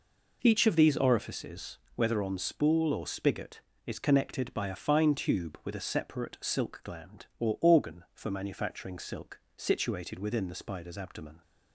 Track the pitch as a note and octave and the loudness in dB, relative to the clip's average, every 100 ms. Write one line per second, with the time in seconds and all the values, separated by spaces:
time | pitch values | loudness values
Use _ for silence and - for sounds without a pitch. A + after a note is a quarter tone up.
0 | _ _ _ _ A#3 A3 A3+ D#3+ D#3 C#3 | _ _ _ _ 4 4 4 6 6 6
1 | C3 A#2 - - - E2+ - - _ - | 4 4 0 -10 -10 -10 -12 -16 _ -2
2 | A2+ A2 G2 F#2+ - - D3 D#3+ D#3+ G#2 | 0 2 0 -4 -6 0 2 4 2 0
3 | D#2+ - D3 - - - _ _ - A#2 | -4 0 0 0 -10 -16 _ _ -10 -4
4 | - C#3 C3+ - B2 - G2+ F#2+ - D3 | 4 4 2 -6 -4 -4 -4 -4 0 4
5 | D#3 C#3 - G#2 E2+ - - G2 - - | 4 2 0 0 -2 -8 -8 -6 -4 -4
6 | - C3 A#2+ - - - A#2+ - - E2 | -4 -8 -8 -8 -6 -2 -4 -6 -12 -12
7 | F2+ G2+ - _ A2+ G#2 E3+ E3 F2+ E2+ | -14 -18 -20 _ -2 4 6 6 4 -14
8 | - - A2 G2 G2 F2+ G2+ - F#2+ F2+ | -20 -10 -6 -4 -6 -4 -6 -4 -10 -10
9 | - E2 D#2+ - _ - - F#3+ - F#2+ | -8 -10 -10 -18 _ -10 -2 0 0 -4
10 | F2+ F#2+ G#2 A2 F#2+ E2+ - F#2+ E2 G2 | -6 -6 -4 -2 -4 -8 -8 -8 -8 -10
11 | F#2 - D2+ D#2+ _ _ _ | -10 -10 -14 -16 _ _ _